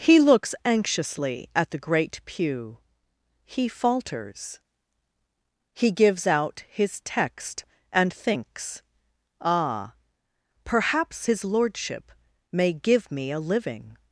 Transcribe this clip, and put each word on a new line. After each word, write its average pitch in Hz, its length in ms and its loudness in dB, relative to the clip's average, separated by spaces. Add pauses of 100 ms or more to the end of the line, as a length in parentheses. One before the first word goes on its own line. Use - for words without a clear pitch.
He 330 160 8
looks 285 380 6 (100)
anxiously 151 880 -2
at 165 140 2
the 160 80 -6
Great 160 480 -2
Pew; 123 540 -6 (680)
he 254 220 -4
falters 220 920 -4 (1160)
he 233 160 2
gives 196 340 4
out 151 420 0
his - 340 -4
text, - 640 -6 (280)
and 185 180 2
thinks, - 720 -6 (580)
"Ah! 139 540 -2 (720)
perhaps - 640 -2
his 226 200 0
lordship 202 680 -4 (400)
may 180 200 2
give 220 380 2
me 135 220 -6
a 156 80 -4
living!" 143 580 -6 (140)